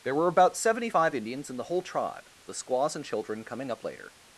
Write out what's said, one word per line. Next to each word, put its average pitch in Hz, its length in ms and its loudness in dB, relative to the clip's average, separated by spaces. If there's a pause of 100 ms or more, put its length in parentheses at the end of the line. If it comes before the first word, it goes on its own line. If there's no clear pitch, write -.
There 131 120 -2
were 165 120 4
about 180 280 8
seventy 226 340 0
five 165 260 4
Indians 127 380 -6
in 127 60 -8
the 117 80 -6
whole 175 180 -2
tribe, - 460 -4 (180)
the 92 80 -12
squaws 131 400 0
and 151 100 -8
children 110 380 -4
coming 123 260 -8
up 113 140 -6
later. - 320 -10 (220)